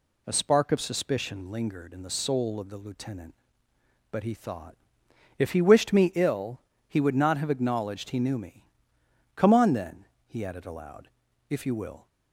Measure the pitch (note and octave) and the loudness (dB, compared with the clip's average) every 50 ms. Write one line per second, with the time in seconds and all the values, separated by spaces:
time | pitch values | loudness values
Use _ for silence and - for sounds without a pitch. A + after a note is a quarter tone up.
0 | _ _ _ _ _ - A#2 - - - D3 C#3+ C#3+ - D#3 C3+ - - A2+ - | _ _ _ _ _ -4 -4 -4 0 2 2 2 4 2 -2 -2 -2 -6 -6 -8
1 | - - C#3+ A#2+ - - G#2 G2 F#2 F2+ G#2+ A2+ A2+ G#2+ G2 F2+ E2+ F2 F2 F#2 | -4 -4 -4 -4 -4 -6 -10 -12 -10 -10 -6 -6 -6 -6 -6 -10 -16 -16 -16 -14
2 | F#2 F2 - - - - C3+ B2+ A#2+ A2+ G#2+ G#2 G2 F#2+ G#2 G2+ G2+ G#2 G2 - | -12 -8 -8 -6 -4 -2 -2 -2 -2 -2 -4 -8 -10 -12 -14 -14 -14 -16 -16 -14
3 | - G#2+ G#2 F2+ E2 D#2+ - _ _ _ _ _ _ _ _ _ _ _ _ _ | -14 -12 -12 -12 -14 -16 -20 _ _ _ _ _ _ _ _ _ _ _ _ _
4 | _ _ - A2 G2 A#2 G#2+ - - A2 F#2+ E2 D#2+ E2 - _ _ _ _ _ | _ _ -10 -8 -6 -8 -10 -8 -10 -12 -12 -12 -14 -18 -20 _ _ _ _ _
5 | _ _ _ _ _ _ _ - C#3 - - F3+ F3 F#3 G#3+ A3+ - - G3+ G3 | _ _ _ _ _ _ _ -2 -2 2 2 2 8 8 8 8 6 4 4 4
6 | F#3 F3 - F3 F3+ E3 A#2 G2 G2 A2 B2+ - _ _ _ _ _ _ - D#3 | 4 4 4 2 2 2 0 -2 -6 -8 -10 -14 _ _ _ _ _ _ -2 2
7 | C#3 C#3+ C3 C3+ D3 D#3 D#3+ C#3 D#3+ D3+ C#3+ B2+ B2 B2 B2 A#2 G#2+ G#2 G2+ G2 | 2 2 2 4 2 2 2 0 0 -2 -2 0 0 0 0 -2 -4 -4 -8 -10
8 | - - - B2+ B2 C3 C3+ A#2 G2 E2 _ - _ _ _ _ _ _ _ _ | -10 -6 -2 -2 0 0 -2 -4 -6 -10 _ -20 _ _ _ _ _ _ _ _
9 | _ _ _ _ _ _ _ - - G3 A3 A#3+ B3 G#3 C#3 A2 F2+ E2 - - | _ _ _ _ _ _ _ 4 6 8 8 8 6 4 2 0 -2 -6 -12 -18
10 | - _ _ _ _ _ - A#2 G#2 F#2 F2 F2+ F2 F#2+ E2 D#2+ D2+ D2 D2 - | -20 _ _ _ _ _ -8 -8 -6 -6 -8 -10 -12 -12 -12 -12 -14 -14 -16 -18
11 | - _ _ _ _ _ _ _ _ _ D3 C3+ - C3+ B2 A2 F#2+ D#2 C#2 - | -20 _ _ _ _ _ _ _ _ _ -8 -6 -4 -4 -4 -4 -6 -8 -12 -16
12 | _ _ _ _ _ _ | _ _ _ _ _ _